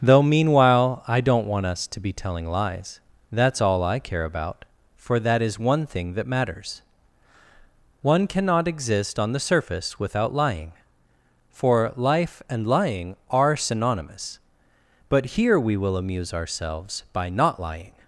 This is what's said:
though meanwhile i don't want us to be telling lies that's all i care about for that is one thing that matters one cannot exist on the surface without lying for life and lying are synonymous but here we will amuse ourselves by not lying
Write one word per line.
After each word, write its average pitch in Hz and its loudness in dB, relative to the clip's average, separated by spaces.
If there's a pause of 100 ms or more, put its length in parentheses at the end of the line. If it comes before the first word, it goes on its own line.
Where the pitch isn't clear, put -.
though 131 8
meanwhile 135 4
i 120 2
don't 120 2
want 101 -2
us 90 -4
to - -12
be 98 -4
telling 85 -6
lies 90 -6 (300)
that's 123 2
all 95 2
i 98 0
care 85 -4
about 80 -8 (340)
for 120 0
that 117 2
is 110 -4
one 139 0
thing 90 -6
that 107 -4
matters 127 -6 (1200)
one 165 2
cannot 185 0
exist 120 -2
on 110 0
the 139 -4
surface - -2
without 104 -2
lying 104 -2 (800)
for 117 2
life 151 -2
and 113 -4
lying 110 -2 (140)
are 139 2
synonymous 110 -4 (680)
but 135 2
here 220 2
we 110 2
will 95 0
amuse 92 -4
ourselves 82 -8 (100)
by 90 -4
not 117 0
lying 82 -10 (180)